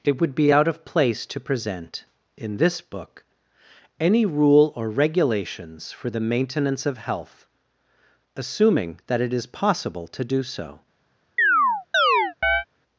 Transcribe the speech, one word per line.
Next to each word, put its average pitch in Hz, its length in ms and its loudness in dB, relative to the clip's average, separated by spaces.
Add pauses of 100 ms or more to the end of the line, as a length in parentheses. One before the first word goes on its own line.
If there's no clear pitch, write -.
It 139 160 0
would 156 140 0
be 143 200 4
out 151 160 4
of 160 180 -6
place 127 420 0
to - 140 -10
present, 104 640 -6 (320)
in 104 200 -8
this 170 240 0
book, - 440 -14 (720)
any 214 260 4
rule 147 520 6
or 113 120 -4
regulations 107 1000 -2
for - 180 -8
the 113 120 -4
maintenance 131 640 -2
of 131 140 -4
health, 95 460 -8 (920)
assuming 131 680 0
that 120 140 0
it 123 120 -2
is 123 120 -2
possible 92 600 -4
to - 160 -10
do 131 200 -2
so. 78 380 -12 (2250)